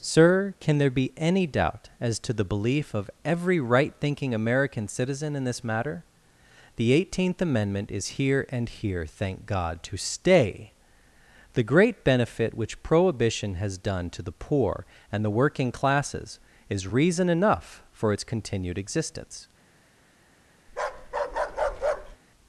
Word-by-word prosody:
Sir, 185 +4 +6
can 150 -2 +2
there 140 -1 +5
be 130 0 0
any 175 +4 +2
doubt 100 - -2
as 115 -3 0
to 130 - -3
the 110 -1 -1
belief 115 +9 -1
of 105 -2 -5
every 170 +3 +2
right 125 +2 +3
thinking 145 -3 -2
American 115 0 0
citizen 140 +7 -4
in 135 - -3
this 125 0 -4
matter? 120 +9 -3 0.7
The 120 +1 +2
Eighteenth 180 +4 +2
Amendment 105 - -1
is 100 -2 -4
here 135 -1 +1
and 120 -3 -3
here, 95 -6 -5
thank 95 +5 -7
God, 85 -5 -4
to 100 +2 -9
stay! 115 - +3 0.8
The - - +3
great 185 - +5
benefit 120 -4 +2
which 110 -1 -6
Prohibition 120 - +2
has 95 +1 -5
done 90 -3 -4
to - - -11
the - - -9
poor - - -1 0.2
and 105 +1 -2
the 105 - 0
working 135 +4 +2
classes 140 +3 -1 0.3
is 95 -2 -4
reason 170 - +3
enough 180 +5 +2
for 105 -2 0
its 100 - -2
continued 100 -4 -6
existence. 160 +11 -6
125 Hz, 135 wpm, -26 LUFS, 105-155 Hz, 0.8 s, Sir